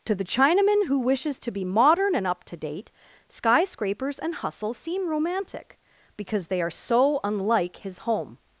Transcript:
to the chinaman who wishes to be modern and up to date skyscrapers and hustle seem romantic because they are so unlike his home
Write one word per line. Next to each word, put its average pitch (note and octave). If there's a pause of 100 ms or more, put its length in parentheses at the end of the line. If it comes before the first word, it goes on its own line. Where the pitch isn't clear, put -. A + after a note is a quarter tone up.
to G#3
the F#3
chinaman F#4+
who C4+
wishes C4
to -
be F#3+
modern D4+
and F#3+
up F3+
to E3
date D3+ (360)
skyscrapers B3+
and D#4+
hustle G#3
seem F4+
romantic E4+ (400)
because G3+
they F#3
are E3+
so C4
unlike G3+
his F#3
home F#3+ (200)